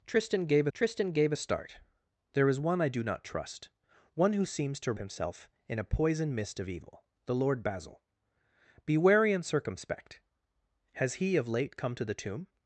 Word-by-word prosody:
Tristan 220 -5 +1
gave 145 -1 +5
tristan 220 -4 0
gave 150 -1 +3
a - - +2
start. - - -4 0.5
"There 140 0 +5
is 135 0 +2
one 170 +3 +1
I 155 - +3
do 120 -3 -3
not 105 -3 -4
trust - - -8 0.5
one 190 +6 +4
who 195 -2 +2
seems 140 -4 -4
to 125 -3 -2
himself 100 -1 -7 0.2
in 115 - -5
a 110 - -2
poison 160 -2 +1
mist 105 -3 -5
of 100 -2 -6
evil 90 -4 -11 0.2
the 125 - -1
Lord 135 -1 +1
Basil." 95 -6 -6 0.8
"Be 155 0 +3
wary 205 +5 +8
and 180 -4 -1
circumspect. 140 - -4 0.7
Has 130 -1 0
he 185 +4 +1
of 120 - +1
late 120 +4 -2
come 125 -2 -4
to 125 - -4
the 105 -3 -4
Tomb?" 145 - -8
145 Hz, 185 wpm, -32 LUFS, 120-175 Hz, 0.8 s, wary